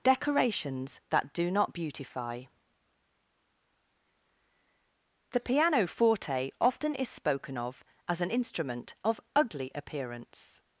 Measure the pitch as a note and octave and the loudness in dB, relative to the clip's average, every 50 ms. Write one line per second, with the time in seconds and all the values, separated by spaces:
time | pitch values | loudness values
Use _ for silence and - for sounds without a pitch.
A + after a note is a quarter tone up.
0 | _ C4 C4 - - D4 C#4+ C#4 C4+ B3 - - - C#3+ C3+ C3 C3 C3 - - | _ 4 2 4 2 0 2 2 2 2 0 -2 -4 -4 -4 -4 -4 -6 -8 -12
1 | _ _ - D3+ - D3 _ - E3+ F3 F#3 G3+ G#3 - - E3+ E3 D3+ - - | _ _ 0 0 0 0 _ -2 -2 2 2 2 0 0 -2 -6 -6 -6 -6 -8
2 | - - - B2+ A#2+ A#2+ A#2+ B2 C3 - _ _ _ _ _ _ _ _ _ _ | -12 -8 -8 -6 -6 -4 -6 -8 -10 -14 _ _ _ _ _ _ _ _ _ _
3 | _ _ _ _ _ _ _ _ _ _ _ _ _ _ _ _ _ _ _ _ | _ _ _ _ _ _ _ _ _ _ _ _ _ _ _ _ _ _ _ _
4 | _ _ _ _ _ _ _ _ _ _ _ _ _ _ _ _ _ _ _ _ | _ _ _ _ _ _ _ _ _ _ _ _ _ _ _ _ _ _ _ _
5 | _ _ _ _ _ _ - A#3+ - - B3+ C#4+ D#4+ E4+ E4 B3+ F#3+ E3 - - | _ _ _ _ _ _ -2 -2 0 2 2 4 4 4 4 4 2 2 2 4
6 | A#3 A3+ A3+ G3 - - C3+ C3 C3 C3+ _ _ - A#3+ - - - D4+ D4 - | 4 4 4 4 0 -2 -2 -2 -2 -4 _ _ 2 2 2 2 -2 -2 0 0
7 | C4+ - - - _ D#3+ C#3 C#3 - - C3+ B2 A#2+ B2 B2+ - - _ _ _ | -2 -2 -2 0 _ 0 0 0 -2 -6 -6 -4 -4 -6 -6 -10 -20 _ _ _
8 | _ - E3+ D#3 F3+ F3+ G3 B3+ A#3+ - - - D3+ C3 A#2+ A#2+ A#2 - - _ | _ -4 -2 -2 0 0 0 -2 -2 -2 -4 -4 -4 -2 -4 -6 -8 -10 -16 _
9 | - G#3+ A3+ - _ _ _ D4 D4+ A3+ - C#3 C3+ C3 - D3 - - - C#3+ | -2 -2 -2 -2 _ _ _ 2 2 2 -2 -6 -6 -6 -6 -10 -8 -6 -6 -4
10 | C3 A#2+ A#2+ A#2+ A#2 _ - - - - - - _ _ _ _ | -4 -4 -6 -8 -10 _ -10 -10 -10 -10 -12 -16 _ _ _ _